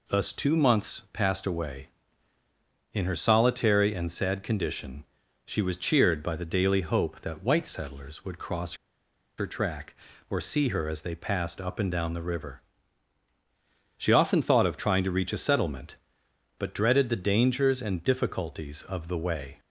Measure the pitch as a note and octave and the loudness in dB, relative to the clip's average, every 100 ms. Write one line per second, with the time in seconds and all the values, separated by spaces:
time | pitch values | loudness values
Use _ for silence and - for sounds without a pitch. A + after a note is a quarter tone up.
0 | _ G2+ F#2+ - C#3 E3 C#3 A2 - - | _ 0 0 -2 0 4 6 4 0 -10
1 | - - G2 F#2+ G2 E2+ D#2 C2 C#2+ _ | -10 0 0 0 -2 -2 -4 -6 -14 _
2 | _ _ _ _ _ _ _ _ _ G#2+ | _ _ _ _ _ _ _ _ _ -2
3 | F2+ E2+ - A2 B2 B2 A2+ G#2 G#2 G2 | -2 0 4 6 4 4 2 4 2 0
4 | E2+ - F#2 G2 - G#2+ D#2+ - C#2+ C#2 | -4 -2 -2 -2 -2 0 0 -4 -8 -12
5 | - _ _ _ - - F#2 F2 - D3+ | -14 _ _ _ -6 -2 0 -2 2 4
6 | G2+ D#2 E2+ E2 E2+ F#2 F#2+ G2 E2 A2+ | 6 4 -2 -4 -2 2 2 2 2 0
7 | E2 - - D#2+ G2 E3 - - C#2+ C#2 | 0 -4 -10 -4 0 0 0 -8 -8 -8
8 | C#2 C#2+ F#2 F2 - F2 F2 - _ _ | -12 -10 -10 -8 -6 -4 -4 -8 _ _
9 | _ _ _ - G2 - G2 D2+ - _ | _ _ _ -6 -6 -2 -2 -2 -12 _
10 | - - _ F#2 - D3 C#3 F#2 D#2 D#2 | -20 -20 _ -4 -2 0 0 0 -2 -4
11 | F2 E2 - F#2+ E2+ - F#2 - G2 E2+ | -6 -6 -2 -2 -2 -4 -6 -2 -2 0
12 | E2+ E2 E2+ E2+ D2 C#2 _ _ _ _ | -2 -4 -4 -4 -6 -12 _ _ _ _
13 | _ _ _ _ _ _ _ _ _ _ | _ _ _ _ _ _ _ _ _ _
14 | - B2 E3+ F3 - B2+ F#2+ D#2+ - F#2+ | 4 4 4 0 4 4 4 0 0 2
15 | F#2 F2+ F#2 G2 - C#3+ E2+ C#2 C#2 - | 2 0 -2 -2 0 2 0 -4 -12 -18
16 | _ _ _ _ _ _ F#2 - A2+ C3+ | _ _ _ _ _ _ -6 0 2 2
17 | B2+ A2+ G2 G#2 B2+ A#2+ C3+ B2+ A2 F2+ | 2 0 2 4 2 2 0 0 -2 -2
18 | - B2+ A#2+ - E2+ - D2 D2 - F#2 | 0 0 0 -2 -4 -6 -8 -10 -6 -6
19 | E2 F2 F2 D#2+ C2+ C#2 _ | -2 -2 -2 -4 -6 -16 _